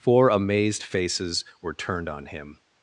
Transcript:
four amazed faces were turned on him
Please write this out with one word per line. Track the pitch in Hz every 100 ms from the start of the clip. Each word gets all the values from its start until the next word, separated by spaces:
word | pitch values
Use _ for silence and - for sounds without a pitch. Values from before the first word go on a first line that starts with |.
four | - 123 131
amazed | 104 101 104 104 104
faces | - 98 90 - 90 85 - _
were | 87
turned | 78 - 90 82
on | 73 71
him | 78 73 73 _ _